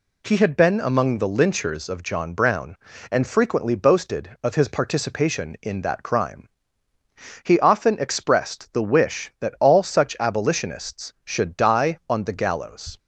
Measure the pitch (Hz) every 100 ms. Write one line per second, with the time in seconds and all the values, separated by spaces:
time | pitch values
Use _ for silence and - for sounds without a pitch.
0 | _ _ - 208 202 143 170 208 127 131
1 | 131 117 101 104 180 - 85 78 - 90
2 | 85 90 82 90 120 92 69 90 - -
3 | - 127 127 - 233 151 120 113 135 180
4 | - 82 85 - 123 156 131 - 131 156
5 | - - 156 131 80 - 107 98 82 -
6 | - 120 78 - - _ _ _ _ _
7 | _ _ - - - 175 147 214 233 214
8 | 139 - - 113 - - - 120 104 147
9 | 120 - - _ 113 - 131 175 190 -
10 | 139 - 117 107 113 170 98 62 - -
11 | - _ - - 92 82 110 113 147 165
12 | - 113 104 92 104 85 57 - - -